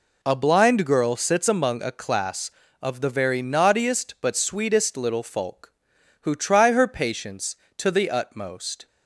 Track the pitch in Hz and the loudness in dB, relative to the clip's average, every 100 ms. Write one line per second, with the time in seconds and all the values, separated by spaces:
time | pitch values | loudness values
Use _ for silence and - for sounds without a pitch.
0 | _ _ 135 135 143 175 233 240 143 135 | _ _ -2 0 4 6 6 4 2 2
1 | 120 120 - 175 226 202 135 120 127 - | 2 -2 0 0 2 0 0 -2 -8 -10
2 | - 110 95 - - _ _ _ 131 123 | -2 -2 -2 -8 -12 _ _ _ -8 -4
3 | 135 127 131 127 127 147 185 208 240 247 | -4 0 0 0 -2 2 4 4 0 -2
4 | - - 127 - - 190 220 214 208 139 | -6 -4 -4 -2 -4 -4 0 0 0 -4
5 | 120 113 - 107 92 _ - _ _ _ | -4 -4 -6 -6 -8 _ -20 _ _ _
6 | _ _ 160 147 - 202 233 240 254 - | _ _ -6 -4 2 4 6 4 0 0
7 | 123 113 107 95 - - _ - 196 180 | -4 -4 -10 -10 -10 -10 _ -4 -2 0
8 | 196 123 - 107 95 92 - - - _ | 0 -2 -4 -10 -12 -10 -12 -12 -18 _